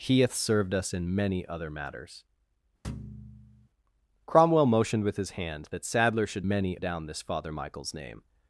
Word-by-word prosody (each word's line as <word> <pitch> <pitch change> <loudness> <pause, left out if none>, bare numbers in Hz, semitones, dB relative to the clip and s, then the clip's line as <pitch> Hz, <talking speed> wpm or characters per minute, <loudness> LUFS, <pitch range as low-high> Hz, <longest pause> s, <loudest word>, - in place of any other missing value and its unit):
He 130 0 +5
hath 125 -1 +3
served 105 -4 +1
us 95 0 -2
in 90 0 -4
many 95 -2 -1
other 85 -1 -8
matters.' 75 -3 -11 2.0
Cromwell 160 -2 +7
motioned 115 -2 +3
with 105 0 -2
his 95 -1 -6
hand 80 -5 -7
that 90 - -9
Sadler 115 -2 +2
should 100 -2 -6
many 95 -2 -1
down 85 -4 -5
this 75 - -8
Father 80 - -6
Michael's 75 -1 -8
name. - - -13
95 Hz, 155 wpm, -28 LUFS, 85-110 Hz, 2.0 s, Cromwell